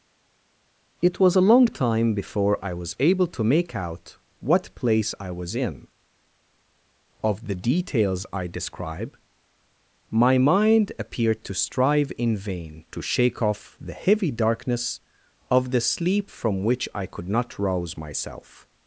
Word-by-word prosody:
"It 180 +2 +2
was 185 0 +6
a 185 +1 +6
long 245 +3 +8
time 115 - +1
before 100 0 0
I 95 -2 -5
was 85 -1 -6
able 180 +4 +3
to 115 -10 -4
make 165 +9 +2
out 85 -2 -7 0.2
what - - +1
place 110 -3 +1
I 95 -2 -8
was 90 +2 -6
in, 105 - -4 1.4
of 105 -3 -1
the 100 - -3
details 110 - 0
I 95 -2 -3
describe. 80 -1 -7 0.9
My 125 +3 +4
mind 210 +9 +4
appeared 110 -2 -1
to 100 - -7
strive 140 +8 +1
in 115 -2 +1
vain 85 -6 -8
to - - -7
shake 125 -1 +1
off 105 -1 -3
the - - -10
heavy 195 -6 +2
darkness 115 +1 -1 0.5
of 125 0 +3
the 125 -2 +1
sleep 195 - 0
from 100 -4 -2
which 125 +3 0
I 100 -2 -3
could 90 +1 -10
not 120 0 -2
rouse 90 -4 -2
myself. 75 -1 -8
115 Hz, 145 wpm, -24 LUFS, 95-140 Hz, 1.4 s, long